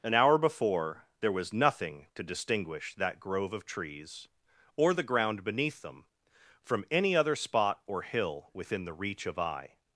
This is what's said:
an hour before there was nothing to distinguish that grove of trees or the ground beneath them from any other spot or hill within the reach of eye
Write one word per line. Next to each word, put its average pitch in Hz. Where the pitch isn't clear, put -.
an 113
hour 143
before 95
there 107
was 92
nothing 98
to -
distinguish 87
that 92
grove 95
of 104
trees 76
or 170
the 175
ground 110
beneath 120
them 71
from 107
any 185
other 151
spot -
or 95
hill 85
within 92
the 85
reach 98
of 85
eye 76